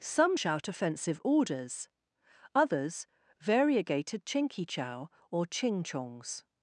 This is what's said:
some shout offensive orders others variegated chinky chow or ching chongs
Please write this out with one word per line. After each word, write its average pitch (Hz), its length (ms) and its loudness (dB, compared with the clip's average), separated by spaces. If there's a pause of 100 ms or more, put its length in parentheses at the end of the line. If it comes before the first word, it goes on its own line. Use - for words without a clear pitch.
some 359 320 4
shout 165 380 0
offensive 165 560 -2
orders 170 640 0 (640)
others 170 540 2 (340)
variegated 214 880 2
chinky 277 400 -2
chow 127 420 -6 (220)
or 170 160 0
ching 202 380 -2
chongs 123 600 -8 (180)